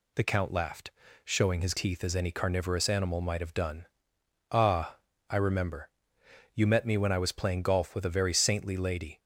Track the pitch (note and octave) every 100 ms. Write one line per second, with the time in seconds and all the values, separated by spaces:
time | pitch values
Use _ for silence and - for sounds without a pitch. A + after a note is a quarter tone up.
0 | _ - A2+ G#2 F#2+ F2 E2 - - _
1 | - - - - G2 F2 F2+ - G2+ F2
2 | F#2 F2+ F2 - F#2+ F2+ F2+ F2+ - G2+
3 | F#2 F2 F2 E2+ E2+ - E2 D#2 - _
4 | _ _ _ _ _ A#2 G#2+ F2 D#2+ -
5 | _ _ _ G2+ G2 F#2+ F2 D2+ - _
6 | _ _ _ - _ - G#2 A2+ A#2 G#2
7 | G2 F#2 F2+ - G2+ F2+ F2+ F#2+ F2 -
8 | F#2 F2+ F#2 F2 - G#2 F2+ F#2 F#2 F2+
9 | D#2+ -